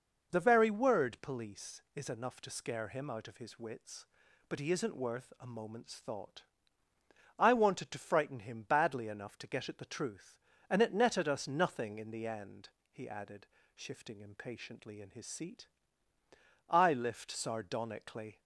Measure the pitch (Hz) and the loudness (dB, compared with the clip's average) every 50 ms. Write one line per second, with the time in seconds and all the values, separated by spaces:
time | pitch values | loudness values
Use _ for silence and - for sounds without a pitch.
0 | _ _ _ _ _ _ - 175 160 240 233 226 220 220 208 208 254 269 233 180 | _ _ _ _ _ _ -2 4 6 8 8 8 6 4 4 4 4 4 6 6
1 | 139 123 - - - - 135 120 113 104 95 - - - - - _ _ _ 147 | 4 2 -2 -6 -8 -6 -6 -6 -6 -8 -10 -12 -14 -14 -14 -16 _ _ _ -10
2 | 139 - 127 110 123 123 - - - 131 - - - - 120 113 110 98 107 131 | -8 -8 -6 -6 -6 -8 -8 -10 -16 -12 -12 -8 -6 -4 -4 -4 -4 -6 -6 -8
3 | 139 147 117 110 - 117 - - 120 104 - - - 214 226 - _ - - - | -6 -6 -8 -8 -8 -10 -14 -14 -14 -14 -12 -12 -10 -10 -10 -12 _ -16 -16 -16
4 | - _ _ _ _ _ _ _ _ _ - 151 143 156 180 175 226 220 - 131 | -18 _ _ _ _ _ _ _ _ _ -6 -4 0 0 0 0 0 -4 -2 -2
5 | 127 120 117 127 - - - _ 127 127 117 110 110 110 110 117 117 - - - | -2 -2 -2 -4 -8 -12 -18 _ -12 -10 -8 -8 -8 -8 -10 -12 -12 -14 -16 -12
6 | _ - 113 101 95 - _ - _ _ _ _ _ _ _ _ _ _ _ _ | _ -8 -8 -8 -8 -12 _ -20 _ _ _ _ _ _ _ _ _ _ _ _
7 | _ _ _ _ _ - _ - - 226 254 233 214 202 180 - 165 _ - 147 | _ _ _ _ _ -20 _ 4 6 6 8 8 6 6 4 2 -6 _ -10 -12
8 | - - 180 160 151 - 139 120 95 120 120 113 107 _ 147 147 165 170 147 127 | -2 4 4 4 4 2 -6 -10 -10 -10 -10 -12 2 _ 6 6 6 4 2 -2
9 | 113 107 107 104 101 104 - _ - - - 131 - - - - 135 _ - - | -6 -6 -8 -8 -10 -12 -12 _ -8 -4 -4 -4 -4 -6 -8 -10 -12 _ -4 -4
10 | 156 120 101 - - - - _ _ _ _ _ _ _ 190 190 233 - 180 196 | -4 -4 -4 -10 -20 -20 -20 _ _ _ _ _ _ _ 4 4 4 4 6 4
11 | 247 226 - 196 160 151 139 - - - 135 151 180 - - - 123 104 104 110 | 4 4 4 2 0 0 0 -2 -2 -4 0 0 0 0 0 -6 -6 -6 -6 -8
12 | 110 110 110 113 113 113 110 107 101 98 101 101 95 - _ _ _ _ _ - | -10 -8 -8 -6 -6 -6 -6 -8 -10 -14 -16 -18 -20 -20 _ _ _ _ _ -14
13 | 127 120 - 104 101 104 104 98 - _ _ _ _ _ _ - - - 131 - | -12 -10 -10 -10 -10 -12 -14 -18 -20 _ _ _ _ _ _ -16 -12 -12 -12 -12
14 | - - 110 101 104 101 101 - - 127 117 - - - 117 95 - 113 107 104 | -12 -14 -12 -12 -14 -16 -16 -12 -10 -10 -8 -8 -10 -12 -14 -14 -12 -14 -12 -12
15 | 101 98 - 120 101 - - - 160 180 233 - - _ _ _ _ _ _ _ | -14 -14 -14 -14 -10 -10 -8 -8 -8 -10 -10 -14 -20 _ _ _ _ _ _ _
16 | _ _ _ _ _ _ - _ _ _ _ _ _ - - 170 185 175 147 123 | _ _ _ _ _ _ -20 _ _ _ _ _ _ 6 8 8 8 8 6 4
17 | 120 120 110 - - - - - - 127 117 113 107 - - 113 113 113 104 107 | 0 -2 -2 -4 -12 -10 -8 -6 -4 -2 -4 -4 -4 -2 -2 -2 -2 -4 -6 -8
18 | _ - - 120 110 107 - _ _ | _ -10 -10 -10 -10 -10 -14 _ _